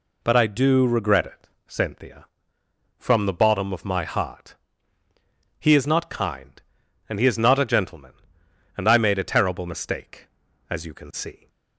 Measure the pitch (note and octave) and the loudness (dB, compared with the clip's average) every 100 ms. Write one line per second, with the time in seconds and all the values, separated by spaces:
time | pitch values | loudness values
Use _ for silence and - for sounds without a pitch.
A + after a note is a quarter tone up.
0 | _ _ A#2 A#2+ A2+ G#2 C3+ C3 B2+ A#2 | _ _ 0 2 2 2 2 4 4 2
1 | G#2 G2 - - _ _ _ - F2 D2+ | 4 2 2 -12 _ _ _ -4 -4 -4
2 | C#2+ C#2+ - _ _ _ _ _ _ _ | -18 -20 -20 _ _ _ _ _ _ _
3 | - A2+ G2+ F2 A2 G2+ G2 F#2 G2+ F#2 | 0 0 0 2 2 2 -2 -6 -4 -4
4 | E2 - D2 B1 - - _ _ _ _ | -4 -6 -6 -10 -20 -20 _ _ _ _
5 | _ _ _ _ _ _ D3+ D3 C#3 D#3+ | _ _ _ _ _ _ 2 4 2 -2
6 | - - F#2 C2+ C#2 - _ _ _ _ | -4 -6 -6 -6 -16 -20 _ _ _ _
7 | _ G#2 B2+ A2 A#2 C3+ B2+ A2+ F2+ D#2 | _ 0 0 2 2 2 2 -2 -2 -12
8 | C2+ _ _ _ _ _ _ - G2 A#2 | -20 _ _ _ _ _ _ -2 2 2
9 | A2 G2 F#2 B2 G2 F#2 F2 E2 - C#2+ | 2 0 -2 0 0 -4 -8 -10 -8 -8
10 | - - _ _ _ _ _ E2+ E2 D2+ | -10 -20 _ _ _ _ _ -8 -8 -14
11 | D2 - E2+ - _ _ _ | -14 -12 -12 -14 _ _ _